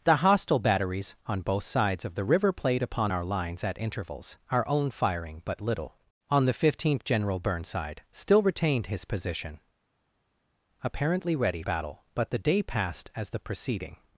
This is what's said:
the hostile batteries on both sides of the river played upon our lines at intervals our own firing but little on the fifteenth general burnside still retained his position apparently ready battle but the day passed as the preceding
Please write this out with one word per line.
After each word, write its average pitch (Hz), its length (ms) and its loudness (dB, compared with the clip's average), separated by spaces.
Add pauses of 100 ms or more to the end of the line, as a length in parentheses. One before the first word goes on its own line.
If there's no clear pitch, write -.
the 160 120 6
hostile 175 420 4
batteries 98 580 0 (120)
on 98 140 -2
both 98 220 0
sides 101 420 0
of 87 100 -6
the 101 80 -2
river 185 280 4
played 127 300 -2
upon 110 320 0
our 87 140 0
lines 87 400 -4
at 95 160 -4
intervals 107 560 -6 (120)
our 123 200 2
own 143 220 2
firing 85 520 -2
but - 180 -4
little 104 360 -4 (320)
on 139 160 4
the 127 80 4
fifteenth 151 500 2
general 101 380 0
burnside 85 640 -4 (100)
still - 280 4
retained 156 460 2
his 98 160 -4
position 82 560 -4 (1200)
apparently 170 520 0
ready 92 260 0
battle 78 440 -4 (100)
but 117 160 0
the 120 80 0
day 185 240 2
passed - 540 -4
as 110 140 -6
the - 100 -4
preceding 92 560 -4 (220)